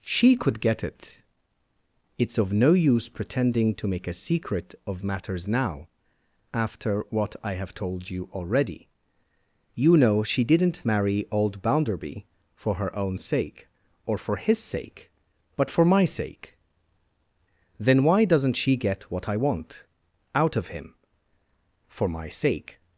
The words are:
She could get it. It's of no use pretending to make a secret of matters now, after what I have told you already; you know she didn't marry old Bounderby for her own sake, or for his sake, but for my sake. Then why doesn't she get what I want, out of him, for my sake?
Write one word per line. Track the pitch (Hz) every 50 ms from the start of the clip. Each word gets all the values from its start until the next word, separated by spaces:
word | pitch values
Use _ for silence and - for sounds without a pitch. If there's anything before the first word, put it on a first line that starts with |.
She | _ - - - 240 254 254
could | 247 - 139 113 -
get | - 113 110 - -
it. | 80 - _ - - - _ _ _ _ _ _ _ _ _ _ _ _ _ _ _ _ _ _ _ _
It's | - 123 - -
of | - 104 95
no | 101 104 120 147 180
use | 190 165 147 123 117 - -
pretending | _ - 104 _ - 131 127 123 117 117 113 110 104
to | - -
make | 101 92 90 -
a | 90 90
secret | - - - 165 170 - - 104 90 85 _ - - _
of | - 95 90 95
matters | 98 98 95 - - 95 90 85
now, | 98 110 127 131 104 78 73 80 _ _ _ _ _ _ _ _ _ _ _ _ _ -
after | 117 113 110 - _ - 117 101 104 - _
what | 107 107 104 - - - -
I | 104 95
have | 90 92 - -
told | - - 92 92 92 92 -
you | 92 90 90 - -
already; | 95 87 85 107 135 143 110 80 - _ _ _ _ _ _ _ _ _ _ _ _ _ _ _ _ _ _ _
you | - 127 160 175
know | 156 131 110 104 107
she | 110 - - - 120
didn't | 117 151 165 180 180 175 - -
marry | 113 110 104 101 101 101 101 - _
old | - 107 107 104 98 98
Bounderby | - 110 127 156 156 117 98 80 - 73 - 107 - _ _ _ _ _ _
for | _ - 110 95
her | 85 104 - -
own | 101 98 95 95 92
sake, | - - 151 135 92 - _ - - _ _ _ _ _ _ _ _
or | - 110
for | 98 - - 104
his | - - - 226 220
sake, | - - - - - - _ - - _ _ _ _ _ _ _ _ _ _
but | - 139 -
for | - - 165
my | 175 185 196 190
sake. | - - - - - - _ - - _ _ _ _ _ _ _ _ _ _ _ _ _ _ _ _ _ _ _ _ _ _ _ _ _
Then | - 104 123 131 135 135
why | 151 180 208 226
doesn't | 175 175 143 135 131 120
she | - - 135 135
get | 120 - 98 98 - - _
what | - 90 - -
I | 104
want, | 107 127 143 135 76 - _ - - - _ _ _ _ _ _ _ _ _
out | - 135 156 160 -
of | 113 90 -
him, | 101 78 - - _ _ _ _ _ _ _ _ _ _ _ _ _ _ _ _ _ _ _ _
for | - - 107 90
my | 82 80 80 78
sake? | - - - 143 95 73 - - - _ _ _ _